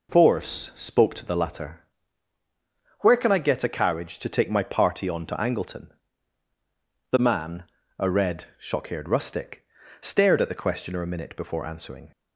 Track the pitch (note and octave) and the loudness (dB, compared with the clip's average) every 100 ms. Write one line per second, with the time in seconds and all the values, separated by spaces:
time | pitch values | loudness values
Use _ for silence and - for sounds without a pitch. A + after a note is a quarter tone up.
0 | _ F3 D#3 E2 - - - - - - | _ 6 6 4 0 0 -2 -4 0 4
1 | A2+ - - F2 E2 - D2 E2 _ _ | 4 2 -4 -2 -2 -4 -12 -12 _ _
2 | _ _ _ _ _ _ _ _ _ _ | _ _ _ _ _ _ _ _ _ _
3 | G#3 D3+ A3+ F3+ D3 B2+ B2 - G2 E2 | 4 4 4 2 2 0 -2 0 0 0
4 | F2 - - - G#2 G#2 F#2 - F#2+ - | -6 -6 -2 0 2 0 0 2 2 0
5 | F#2+ E2+ E2 - A#2 A2+ F#2 - D#2 _ | -4 -4 -6 -4 -2 -2 -6 -8 -16 _
6 | _ _ _ _ _ _ _ _ _ _ | _ _ _ _ _ _ _ _ _ _
7 | _ B2+ B2 F#2 D#2+ E2+ - _ _ - | _ 2 2 0 -4 -10 -12 _ _ -4
8 | G2 F#2 F#2+ E2+ - _ - D#2+ - E2 | 0 2 0 -4 -12 _ -6 -6 -6 -10
9 | D#2 B2 - E2 C#2+ - _ _ - - | -2 -2 -2 -6 -10 -18 _ _ -20 -6
10 | - - G3+ E3 - F2+ F#2+ F2 - F2+ | -2 2 4 4 2 -2 -4 -4 -6 -6
11 | F2 F2 D#2+ - E2 E2 - D#2+ - C2 | -4 -6 -8 -10 -8 -6 -6 -10 -12 -14
12 | D2 _ _ | -16 _ _